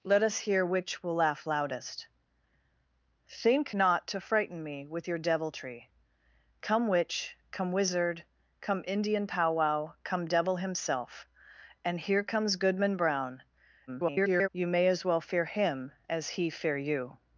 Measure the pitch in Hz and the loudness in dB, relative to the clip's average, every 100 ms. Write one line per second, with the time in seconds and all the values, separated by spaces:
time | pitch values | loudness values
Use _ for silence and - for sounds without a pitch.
0 | 190 202 214 202 214 190 180 185 180 - | 4 4 4 0 0 2 2 0 -2 -8
1 | 175 165 156 147 156 147 143 123 - - | -2 2 2 2 -2 0 0 -4 -8 -12
2 | - _ _ _ _ _ _ _ _ _ | -16 _ _ _ _ _ _ _ _ _
3 | _ _ _ - 226 269 294 202 190 175 | _ _ _ 0 2 2 0 2 4 2
4 | - 196 - 220 202 170 156 143 143 165 | 0 -8 0 0 0 -6 -8 -10 -8 -8
5 | 170 170 165 160 156 - 131 117 - _ | -4 -2 0 0 0 -6 -12 -12 -18 _
6 | _ _ _ _ _ _ - 220 233 180 | _ _ _ _ _ _ 0 0 4 2
7 | 165 - - - _ - 185 185 190 180 | 2 -4 -8 -14 _ -4 0 2 2 2
8 | 175 170 - _ _ _ - 190 180 202 | 0 -2 -12 _ _ _ -4 -2 -2 -2
9 | 208 208 202 185 165 160 156 151 156 - | 0 0 0 0 2 4 2 2 -2 -10
10 | - 180 165 170 175 180 190 180 - 135 | -4 -4 2 2 2 -2 -2 -4 -2 -4
11 | 120 - - _ - - - - 175 175 | -4 -14 -20 _ -20 -20 -20 -8 -6 -4
12 | 180 196 202 220 214 185 190 190 202 190 | 0 0 2 -2 0 2 2 2 0 2
13 | 165 139 131 127 _ _ _ _ - 127 | 0 0 -4 -8 _ _ _ _ -12 -2
14 | 165 190 196 180 190 180 175 175 185 180 | 0 2 2 2 2 0 0 4 4 2
15 | 185 165 - 180 165 208 190 135 131 _ | 2 0 0 -2 -2 0 0 0 -8 _
16 | - 165 151 - 170 - 165 139 143 143 | -6 -4 -4 -2 -4 -2 -2 -2 -2 -2
17 | 127 - _ | -4 -12 _